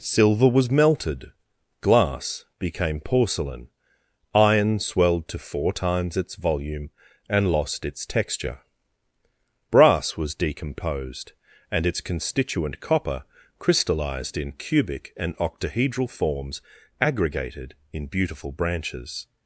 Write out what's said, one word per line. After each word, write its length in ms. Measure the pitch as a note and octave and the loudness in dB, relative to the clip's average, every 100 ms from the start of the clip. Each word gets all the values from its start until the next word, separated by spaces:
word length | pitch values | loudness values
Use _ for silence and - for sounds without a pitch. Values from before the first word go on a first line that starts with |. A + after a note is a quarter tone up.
Silver 460 | - - G#2+ G#2+ B2+ | 0 4 4 6 4
was 220 | B2+ B2 | 4 2
melted, 600 | C#3 D3+ D3+ D#2+ C#2+ - _ _ _ _ _ | 4 4 4 -2 -6 -12 _ _ _ _ _
glass 640 | F#2+ A#2 D#2+ B1+ - - _ _ | 4 6 4 -2 -10 -12 _ _
became 440 | F2 - E2+ D2+ | -6 -2 -2 -2
porcelain, 680 | - B2+ A2+ - C#2 B1 B1 _ _ _ _ _ _ | 0 0 2 -2 -6 -8 -16 _ _ _ _ _ _
iron 460 | G#2+ G#2+ G#2+ G#2 G#2+ | 4 6 6 2 0
swelled 480 | - - F2 E2+ - | -2 2 4 4 -2
to 120 | - | -12
four 340 | - D2+ D#2+ | -6 -2 -2
times 420 | - F2+ F2+ F2+ | 0 -2 0 -2
its 220 | F#2+ F2 - | -4 -6 -4
volume 540 | E2+ D2+ D2 D2+ D2 _ _ _ - | -2 0 -2 -8 -10 _ _ _ -2
and 220 | G#2 G2 | 2 2
lost 320 | D#2 D2 - | 2 0 -6
its 220 | D2 - | -8 -8
texture. 540 | - A#2 - - B1+ B1 _ _ _ _ _ _ _ _ _ _ _ | -2 -2 -2 -4 -6 -8 _ _ _ _ _ _ _ _ _ _ _
Brass 480 | A#2+ D3+ E2 - - | 8 8 6 0 -4
was 160 | D2+ | -6
decomposed, 1000 | - E2 D2 D#2 - E2 C#2 C2 - - _ _ _ _ | -2 -2 -2 -8 -6 -4 -4 -8 -12 -18 _ _ _ _
and 160 | E2+ E2+ | -2 0
its 160 | - | -2
constituent 760 | - E2+ - - B2+ F#2 D2+ B1 | -6 -6 -2 -4 -2 -2 -4 -6
copper 460 | - D#3+ - C2+ - _ _ _ | -2 0 0 -6 -10 _ _ _
crystallized 760 | - E3+ - D#2 C#2+ C2+ - D#2 | 0 0 0 0 -2 -4 -6 -6
in 160 | C#2 | -8
cubic 640 | - - D3+ G2 C2+ - - | -8 0 0 0 -6 -10 -8
and 180 | F2 - | -6 -2
octahedral 720 | E2 _ D#2 A2+ C3 B2+ B2+ | -4 _ -6 -2 -2 -2 -6
forms 500 | - D#2+ C#2 C#2 - _ - _ _ | -2 -2 -2 -8 -12 _ -20 _ _
aggregated 720 | D3 B2 E2 D2 B1+ C#2 C2 - _ | -2 0 -2 -2 -8 -10 -14 -16 _
in 160 | D#2+ C#2+ | -10 -6
beautiful 460 | F#2+ F2+ D#2 C#2+ | -2 -4 -4 -12
branches. 760 | C#2+ E2+ F2 D2+ C2 B1 - - _ | -4 -4 -2 -6 -10 -12 -14 -16 _